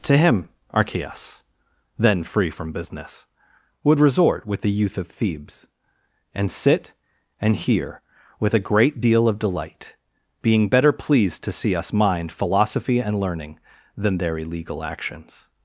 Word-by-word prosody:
To 140 - +5
him 115 - +4 0.2
Archias, - - -3 0.5
then 105 -7 +3
free 90 +1 0
from 80 +1 -9
business, - - -11 0.6
would 150 0 +5
resort 150 -2 +4
with 100 -2 -4
the 105 - +1
youth 100 -1 -1
of 90 -2 -5
Thebes, 80 -7 -6 0.7
and 100 -1 -2
sit - - +2 0.5
and 110 0 +2
hear - - -2 0.4
with 105 +1 0
a 110 - +4
great 110 +9 +2
deal 115 -1 +4
of 105 -2 +1
delight; 100 -5 -6 0.5
being 110 -2 +3
better 130 +7 +5
pleased 115 - +1
to - - -3
see - - 0
us - - -4
mind 90 -6 +1
philosophy 105 +7 +1
and 105 -3 -2
learning 80 -5 -5 0.4
than 100 -3 -1
their 85 -2 -3
illegal 80 -1 -8
actions. 80 -1 -9
105 Hz, 145 wpm, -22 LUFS, 85-115 Hz, 0.7 s, To